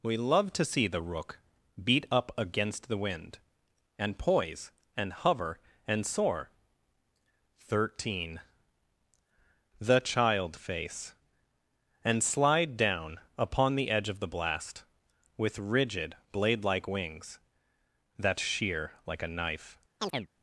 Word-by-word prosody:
We 115 0 0
love 185 - +4
to 170 - +2
see 130 -5 +3
the 90 -2 -3
rook 85 -2 -8 0.4
beat 125 +9 +4
up 125 -1 +2
against 105 -1 -2
the 110 - -2
wind, 95 -6 -5 0.6
and 100 -1 -2
poise - - +1 0.3
and - - -2
hover - - +1 0.3
and 105 -1 +1
soar, - - 0 1.1
thirteen 100 -6 -2 1.4
The 125 +4 +6
Child 110 -9 +2
Face - - -6 0.9
and 115 -1 +4
slide 145 -1 +4
down 90 -7 +1 0.2
upon 135 0 +3
the 135 -4 +1
edge 105 -1 +2
of 100 -2 -5
the 95 - -4
blast 85 0 -3 0.5
with 110 0 -1
rigid 110 0 0 0.2
blade 105 +2 +2
like 95 -2 0
wings, 95 -5 -6 0.8
that - - +2
shear - - 0
like - - -6
a 85 - -3
knife. 85 -2 -5
105 Hz, 115 wpm, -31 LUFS, 90-120 Hz, 1.4 s, The